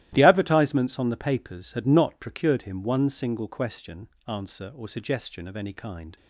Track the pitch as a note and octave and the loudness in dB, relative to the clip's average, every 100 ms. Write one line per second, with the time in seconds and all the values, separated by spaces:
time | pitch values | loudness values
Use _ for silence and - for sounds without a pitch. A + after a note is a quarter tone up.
0 | _ - D3 F#3+ F3+ D#3+ D3 C#3 B2+ - | _ 8 8 8 4 4 4 2 0 0
1 | A#2+ A2+ D3 C3 - F2+ - A#2+ A2 D#3 | -2 -2 -2 -2 -4 -14 -8 -4 4 4
2 | D3+ _ - - D#3+ C3 - F#2+ G#2 C3 | 4 _ -14 -2 0 0 -2 -6 -2 0
3 | C#3 - B2 A2+ G#2+ - B2 - - E2+ | 0 -2 -4 -4 -6 -4 -6 -6 -16 -16
4 | A2 _ - G#2+ G2 - G2+ C#3+ A2 A#2+ | -16 _ -8 -8 -8 -10 -12 -12 -10 -8
5 | G#2 B2+ - - F2 G#2 G2+ G2 A2+ F2 | -4 -4 -6 -12 -10 -8 -8 -8 -10 -10
6 | D#2+ D#2+ | -12 -16